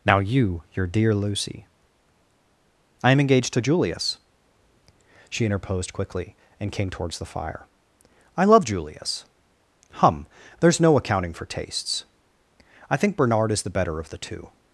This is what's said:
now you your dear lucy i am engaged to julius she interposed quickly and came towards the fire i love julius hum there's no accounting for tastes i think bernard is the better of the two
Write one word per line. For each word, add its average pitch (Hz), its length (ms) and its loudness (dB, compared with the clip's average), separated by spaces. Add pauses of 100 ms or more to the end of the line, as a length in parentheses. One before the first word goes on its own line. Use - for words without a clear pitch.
now 98 160 4
you 98 440 0 (100)
your 92 140 -2
dear 107 260 2
lucy 101 540 -4 (1400)
i 123 80 6
am 135 80 6
engaged 135 340 2
to 127 80 2
julius 123 560 -2 (1120)
she - 160 -2
interposed 98 480 -4
quickly 95 440 -8 (240)
and 101 120 -6
came 98 180 -4
towards 85 300 -8
the 95 60 -10
fire 82 420 -10 (680)
i 180 80 2
love 214 180 8
julius 90 600 -8 (680)
hum 80 340 2 (340)
there's 165 180 4
no 160 180 6
accounting 92 360 -2
for - 120 -12
tastes - 600 -8 (840)
i 143 60 0
think 202 220 0
bernard 110 340 2
is 104 120 -2
the 95 60 -8
better 87 300 -2
of 82 100 -12
the - 80 -12
two - 340 -14 (220)